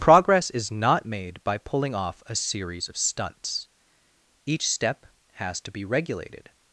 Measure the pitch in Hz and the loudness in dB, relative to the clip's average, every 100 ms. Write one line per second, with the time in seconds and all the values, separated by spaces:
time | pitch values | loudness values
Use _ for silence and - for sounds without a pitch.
0 | - 170 185 190 - 123 107 107 117 165 | 10 8 8 2 2 -6 -6 0 2 2
1 | - 104 90 90 - 104 - 139 139 104 | 0 -8 -8 -6 -4 -4 -2 -2 -2 -2
2 | 90 - - - - 104 90 87 - - | -6 -8 -8 -6 -4 -6 -6 -8 -10 -4
3 | - - 95 - - - - _ _ _ | -4 -2 -8 -8 -8 -8 -8 _ _ _
4 | _ _ _ _ - 156 - - 113 139 | _ _ _ _ -4 -2 -2 0 -2 -2
5 | - _ _ - 95 92 - 104 98 127 | -14 _ _ -8 -8 -8 -10 -10 -2 -2
6 | 165 98 - - - _ _ | -2 -8 -8 -16 -20 _ _